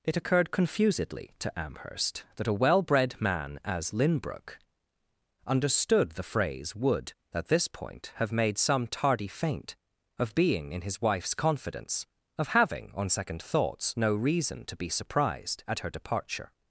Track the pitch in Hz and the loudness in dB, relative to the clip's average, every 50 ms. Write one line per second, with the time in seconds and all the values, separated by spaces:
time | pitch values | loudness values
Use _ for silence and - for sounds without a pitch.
0 | _ - - 175 - - 185 180 175 - - - 180 160 - - 214 214 175 - | _ -2 -2 -2 0 4 4 4 4 2 2 2 2 2 4 2 2 4 4 2
1 | 82 - - - - - - _ - - - 87 80 73 64 - - - - - | -2 -4 -4 -10 -10 -14 -14 _ -8 -6 -4 -4 -6 -6 -8 -12 -12 -12 -6 -6
2 | - - - - - _ _ - 107 117 104 101 123 139 170 196 175 - 147 135 | -6 -6 -6 -10 -16 _ _ -4 0 0 2 4 4 6 6 4 4 4 4 4
3 | 131 127 - - 110 101 92 80 71 69 71 - - 104 92 85 82 - - 107 | 4 2 0 0 0 2 2 0 -2 -6 -8 -8 -4 -2 -2 -2 -2 -2 2 2
4 | 131 160 170 131 - - 50 - _ - - - _ _ _ _ _ _ _ _ | 4 4 4 2 -2 -6 -8 -8 _ -16 -18 -18 _ _ _ _ _ _ _ _
5 | _ _ _ _ _ _ _ _ _ - 131 131 139 139 - - - - 226 208 | _ _ _ _ _ _ _ _ _ 0 0 2 2 2 2 0 2 4 4 4
6 | 147 85 - - 90 - - 113 98 80 67 65 69 - - 101 120 135 110 73 | 4 2 -2 -10 -10 -2 0 2 2 2 0 -6 -8 -10 -6 0 2 2 2 2
7 | 62 - - _ _ _ - 85 82 - 151 170 - - - - - 50 - - | -2 -8 -16 _ _ _ -4 -4 0 2 2 2 2 -2 -6 -10 -10 -10 -10 -14
8 | - - - - 120 104 113 113 113 110 101 - - - 143 127 120 113 - - | -16 -18 -2 -2 -2 0 2 2 2 2 2 0 2 2 2 2 0 -4 -4 0
9 | - 139 131 104 101 101 - - - 160 123 76 - - - _ _ _ _ _ | 2 2 2 2 0 -8 -4 -2 -2 0 0 -2 -6 -12 -18 _ _ _ _ _
10 | _ _ _ - 123 110 - 160 180 175 117 82 73 71 78 90 85 98 95 - | _ _ _ -4 -4 0 2 2 4 4 2 0 -2 -6 -6 -6 -6 -6 -6 0
11 | - 110 101 92 - - - - - 160 156 131 - - - 60 55 - - - | 2 2 2 2 -2 -6 -4 0 2 0 0 0 -4 -8 -8 -8 -8 -6 -8 -8
12 | - _ _ _ _ _ _ - 156 - - 233 233 - - 62 55 50 - 92 | -8 _ _ _ _ _ _ -6 -6 2 4 2 2 2 0 -8 -8 -8 -4 -4
13 | 101 92 - 107 95 - 82 82 - - - 156 107 71 - _ - - - 117 | 0 0 0 -2 -2 -4 -6 -8 -4 0 2 2 2 2 -2 _ -8 -6 -2 0
14 | 113 110 107 104 113 139 165 175 151 - - - - - - - 87 85 - - | 2 2 2 2 2 2 0 0 -2 -4 -6 -8 -10 -12 -8 -6 -6 -4 -4 -6
15 | 85 _ - 143 147 110 73 60 - - - - - - 104 - - 85 - - | -6 _ 0 0 2 2 -2 -4 -6 -8 -8 -8 -6 -6 -6 -4 -4 -6 -8 -8
16 | _ - 117 104 - - - - - - _ _ _ _ | _ -2 -4 -4 -2 -6 -10 -10 -10 -14 _ _ _ _